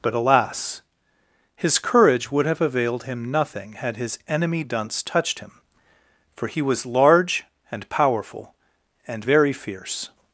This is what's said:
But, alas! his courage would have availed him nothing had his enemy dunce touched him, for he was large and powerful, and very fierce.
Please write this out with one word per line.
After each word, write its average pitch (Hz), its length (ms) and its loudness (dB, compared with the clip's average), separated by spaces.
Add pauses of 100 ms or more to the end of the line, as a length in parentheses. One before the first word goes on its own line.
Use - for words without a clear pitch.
But, 113 120 0
alas! 120 680 0 (720)
his - 220 0
courage 160 540 4
would 143 160 2
have 160 120 -2
availed 123 440 0
him 120 260 -8
nothing 127 440 -4
had 117 240 -6
his 117 200 -8 (100)
enemy 165 360 -2
dunce 113 420 -6
touched - 360 -2
him, - 120 -16 (840)
for 117 140 -8
he 156 140 -6
was 131 240 -2
large 147 580 4 (260)
and 104 200 -10
powerful, 110 640 -2 (520)
and 107 200 -10
very 143 320 2
fierce. - 580 -12 (220)